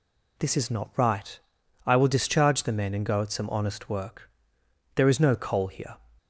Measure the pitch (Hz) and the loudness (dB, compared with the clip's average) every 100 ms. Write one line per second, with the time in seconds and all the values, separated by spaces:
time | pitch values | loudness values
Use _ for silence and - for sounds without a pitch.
0 | _ _ _ _ 147 147 120 110 - - | _ _ _ _ -2 -2 -2 -4 -4 0
1 | 120 101 - - _ _ _ _ - 127 | 0 0 -8 -20 _ _ _ _ 2 4
2 | 135 131 - 156 147 135 - 107 101 101 | 4 2 0 2 2 2 -2 -2 -2 -4
3 | 104 104 104 - 104 107 104 - - 101 | -2 -2 -2 -6 -4 -2 -4 -6 -8 -8
4 | 98 - - _ _ _ _ _ _ - | -8 -14 -20 _ _ _ _ _ _ 2
5 | 135 131 151 117 - 101 95 - - - | 4 4 2 2 -2 -2 -2 -8 -14 -14
6 | - _ | -20 _